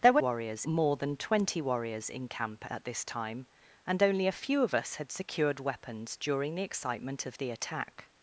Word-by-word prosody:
There 245 +1 +12
were 295 - +8
warriors 115 - +2
more 160 -3 +4
than 140 0 -2
twenty 200 +1 +2
warriors 115 -5 -1
in 130 -1 -7
camp 110 -2 -5
at - - -6
this 120 -3 -3
time, 115 +2 -5 0.4
and 185 +2 +3
only 190 -1 +6
a 190 - +4
few 275 +5 +2
of 240 - +3
us - - +1
had 150 -4 -7
secured 150 -7 0
weapons 120 -4 -5
during 145 +2 0
the 190 - -1
excitement 135 -6 -3
of 130 - -8
the 135 -3 -2
attack. 115 - -5
140 Hz, 195 wpm, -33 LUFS, 120-180 Hz, 0.4 s, There